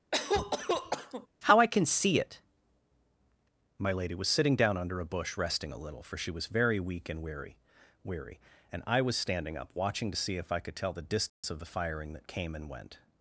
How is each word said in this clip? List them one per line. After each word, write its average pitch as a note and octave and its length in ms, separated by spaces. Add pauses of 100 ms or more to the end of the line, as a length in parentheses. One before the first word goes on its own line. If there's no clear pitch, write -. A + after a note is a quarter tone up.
(1400)
How G#3 160
I A#3 80
can G#3+ 180
see E3 360
it! - 200 (1400)
My F#2+ 140
lady F2+ 240
was F#2 140
sitting C#3+ 260
down A2 220
under F2+ 240
a F2 40
bush E2 320
resting E2 360
a A#1+ 60
little, D2+ 260
for - 160
she - 100
was E2 160
very A2+ 340
weak F2+ 300
and D#2+ 140
weary D2+ 340 (460)
weary, D#2 380 (300)
and E2+ 160
I A#2+ 140
was B2+ 160
standing D#2+ 400
up B1+ 180
watching G2 360
to F2 60
see F#2+ 220
if F2 140
I F2 80
could - 160
tell F#2+ 180
the E2 80
distance - 480
of D#2+ 100
the E2 60
firing D#2 480
that - 140
came E2 280
and D2+ 140
went. A#1+ 300 (220)